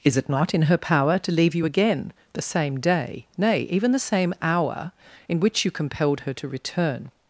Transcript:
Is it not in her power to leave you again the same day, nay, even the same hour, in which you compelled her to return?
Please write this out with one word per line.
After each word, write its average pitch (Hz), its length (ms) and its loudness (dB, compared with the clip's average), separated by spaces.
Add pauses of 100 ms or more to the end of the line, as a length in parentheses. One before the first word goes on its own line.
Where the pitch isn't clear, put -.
Is 131 140 4
it 131 120 -4
not 143 240 0
in 160 100 2
her 151 140 4
power 156 420 2
to - 120 -4
leave 165 220 2
you 165 140 -2
again 190 500 0 (200)
the 160 80 -6
same 143 380 -2
day, 156 460 0 (120)
nay, 190 320 2
even 214 220 2
the 262 80 2
same 185 420 0
hour, 165 500 -2 (360)
in 170 120 0
which 214 240 2
you 175 80 0
compelled 143 500 0
her 139 120 -6
to - 140 -8
return? 135 640 -4 (180)